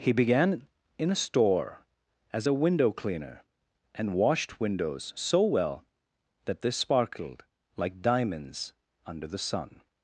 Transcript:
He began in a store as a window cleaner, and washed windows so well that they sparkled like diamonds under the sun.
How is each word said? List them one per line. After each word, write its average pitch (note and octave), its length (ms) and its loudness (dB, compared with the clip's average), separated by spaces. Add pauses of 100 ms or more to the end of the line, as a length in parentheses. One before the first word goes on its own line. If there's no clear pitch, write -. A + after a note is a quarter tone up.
He B2 120 2
began B2+ 520 4 (320)
in D#3+ 140 0
a G3 100 -2
store F#2+ 640 2 (480)
as A2 140 -2
a C#3+ 80 2
window D3 360 4
cleaner, D2+ 540 -6 (500)
and G#2+ 200 -4
washed A#2 440 2
windows F2 560 -4
so - 280 0
well F#2 420 0 (640)
that G2 160 -6
they A#2+ 80 0
sparkled G#2+ 760 -2 (320)
like F#2 260 -4
diamonds F#2+ 680 -2 (340)
under D#2+ 220 -10
the F#2 100 -8
sun. - 440 -6 (220)